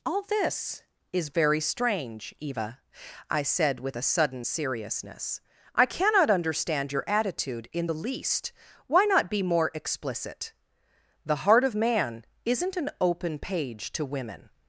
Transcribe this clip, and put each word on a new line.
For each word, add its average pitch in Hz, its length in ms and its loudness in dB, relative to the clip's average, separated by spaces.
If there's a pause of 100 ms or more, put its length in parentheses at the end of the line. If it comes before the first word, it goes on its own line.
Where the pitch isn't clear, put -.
"All 370 180 0
this - 600 -2 (300)
is 165 160 -2
very 151 300 4
strange, 151 800 -2
Eva," 123 400 -6 (500)
I 151 140 2
said 143 360 0
with 131 160 -4
a 123 60 -4
sudden 131 440 0
seriousness. 117 960 -6 (360)
"I 254 100 6
cannot 370 440 2
understand 160 640 0
your 139 140 -2
attitude 180 680 -2
in 170 160 -2
the 165 100 0
least. - 580 -4 (340)
Why 359 180 4
not 330 260 2
be 208 120 0
more 170 300 2
explicit?" - 800 -6 (720)
The 151 120 0
heart 208 280 6
of 220 120 0
man 190 500 0 (200)
isn't 349 320 0
an 302 140 -2 (100)
open 175 380 0
page 139 540 -4
to 151 120 -2
women. 127 460 -8 (180)